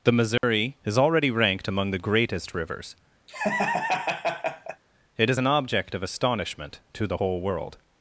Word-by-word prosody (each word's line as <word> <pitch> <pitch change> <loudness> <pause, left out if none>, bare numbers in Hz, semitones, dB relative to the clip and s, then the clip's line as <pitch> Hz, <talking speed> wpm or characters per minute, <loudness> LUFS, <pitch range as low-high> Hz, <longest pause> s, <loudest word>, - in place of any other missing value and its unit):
The 120 - +6
Missouri 120 +1 +2
is 105 +2 -2
already 150 +1 +5
ranked 105 -6 +2
among 100 0 -1
the 95 - -2
greatest 100 -4 0
rivers. 80 -3 -7 2.2
It 110 +2 +4
is 130 - +1
an 130 0 +1
object 140 -2 +1
of - - -5
astonishment - - -3
to 110 - -3
the 90 -3 -4
whole 90 -1 -1
world. 95 +2 -5
110 Hz, 140 wpm, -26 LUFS, 95-125 Hz, 2.2 s, The